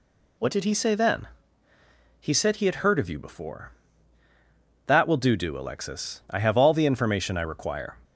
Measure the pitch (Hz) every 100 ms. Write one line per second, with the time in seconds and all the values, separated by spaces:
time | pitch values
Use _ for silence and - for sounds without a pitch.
0 | _ _ _ _ - 202 202 208 226 208
1 | 226 - - - _ _ _ _ _ _
2 | _ _ - 147 214 208 190 - 196 180
3 | 87 73 - - 78 - - - _ _
4 | _ _ _ _ _ _ _ _ - 139
5 | 135 156 127 104 85 69 65 65 - 69
6 | - - - 98 110 107 147 156 151 127
7 | 117 101 - 90 82 76 80 71 62 -
8 | _